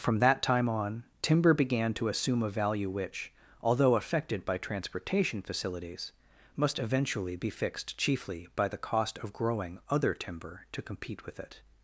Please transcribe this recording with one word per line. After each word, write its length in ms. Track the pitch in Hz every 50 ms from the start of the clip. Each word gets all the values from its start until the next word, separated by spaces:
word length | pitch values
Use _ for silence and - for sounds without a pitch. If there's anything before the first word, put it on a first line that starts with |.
From 160 | - - 113
that 240 | 104 120 127 135 -
time 260 | - - 127 123 123
on 360 | 117 113 110 104 101 110 117 120 _ _ _
timber 320 | - - 156 170 170 170
began 400 | 156 147 139 123 127 113 113 113 107
to 120 | - 117
assume 340 | 107 98 - - 131 123 120
a 60 | 110
value 400 | 104 98 110 104 104 110 104 101
which, 460 | 95 95 98 95 90 - - - - _ _ - - - -
although 360 | - 113 123 123 139 127 120
affected 500 | 107 - - - 151 - - 113 92 -
by 100 | - 92
transportation 880 | 90 - - 107 98 87 - - 92 - - - 202 185 - - 101
facilities, 720 | 92 - 92 - - 98 90 87 87 85 87 - - - _ _ _ _ _ - - - _
must 240 | - 143 143 - -
eventually 560 | 131 107 131 131 139 - - 113 92 90 90
be 140 | 90 - 107
fixed 480 | - - 113 92 - - - - -
chiefly 500 | - - - 139 123 - - 90 82 87 - _
by 140 | - 101 98
the 100 | - -
cost 380 | - - - 113 110 - -
of 160 | - - 104 -
growing 440 | - 120 117 117 107 92 85 90 101 _ -
other 240 | 139 147 139 107 85
timber 500 | - - - 87 82 - 82 87 - - _
to 100 | - -
compete 440 | - - 104 - - - 104 - -
with 120 | - -
it. 220 | - - - - - - _ _ _